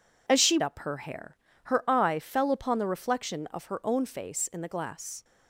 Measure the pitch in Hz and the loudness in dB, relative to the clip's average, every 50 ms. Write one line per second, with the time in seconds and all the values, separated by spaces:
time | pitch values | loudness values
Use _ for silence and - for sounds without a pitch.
0 | _ _ _ _ _ - 269 262 - - 330 320 147 143 _ - - 151 143 139 | _ _ _ _ _ 4 6 6 6 6 6 4 2 0 _ -6 -6 -6 -6 -6
1 | - 165 - - - - - _ _ _ _ _ _ - 254 - - - 262 254 | -8 -10 -10 -12 -12 -16 -20 _ _ _ _ _ _ 0 0 2 4 4 4 6
2 | 208 165 156 156 - - - 262 269 277 269 262 - 254 240 226 208 190 185 - | 6 4 2 0 -4 -2 0 0 2 2 2 0 2 0 0 0 2 0 -2 -2
3 | - - 247 247 - - 180 151 156 - - 175 - - 202 - - 220 240 262 | 0 -2 -2 0 -2 -6 -6 -6 -8 -8 -8 -10 -8 -6 -8 -4 0 0 2 2
4 | 262 - - - 95 90 - - - - - 170 165 - - 175 160 117 - - | 0 -2 -4 -8 -8 -6 -4 -4 -4 -4 -4 -8 -8 -6 -4 -4 -6 -6 -8 -10
5 | - - - - _ _ _ _ _ | -12 -12 -12 -14 _ _ _ _ _